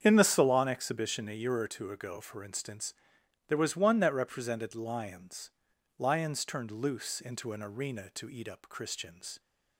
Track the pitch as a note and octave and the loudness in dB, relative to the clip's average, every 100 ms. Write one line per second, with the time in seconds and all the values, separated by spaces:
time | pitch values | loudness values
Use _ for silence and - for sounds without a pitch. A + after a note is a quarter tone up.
0 | G#3+ G#3+ F#3+ - C3+ C3 C3 B2 - A#2 | 10 8 8 8 8 6 4 -2 -4 -4
1 | A2 - G#2+ G#2+ A#2+ A#2+ A2 - G2+ G2+ | -4 -4 -6 -4 -2 -2 -2 -6 -10 -8
2 | G2+ G2 - G#2+ G2+ F#2+ - G#2+ - - | -8 -10 -12 -14 -10 -10 -10 -10 -12 -12
3 | _ _ _ _ _ D3 D#3 E3+ G#3 A3+ | _ _ _ _ _ 0 0 4 4 6
4 | E3+ C#3 B2+ - A#2+ A2+ A2 A2+ A2+ A#2 | 4 2 -2 -4 -4 -4 -4 -6 -6 -4
5 | G#2 F#2 F#2 - - _ _ _ _ _ | -6 -12 -16 -16 -16 _ _ _ _ _
6 | B2+ D#3+ D#3+ C#3+ - C#3+ A2+ G#2+ C#3 A#2+ | 0 2 0 -4 -6 -6 -8 -4 -2 -2
7 | - - B2+ B2 A#2 G#2 G#2 G#2+ C#3 A#2 | -8 -10 -8 -8 -6 -6 -8 -6 -6 -6
8 | F#2+ - A2+ B2 G#2 F2+ - - A2 - | -10 -12 -12 -10 -12 -12 -16 -12 -8 -8
9 | - F2 - - _ _ _ | -10 -14 -16 -16 _ _ _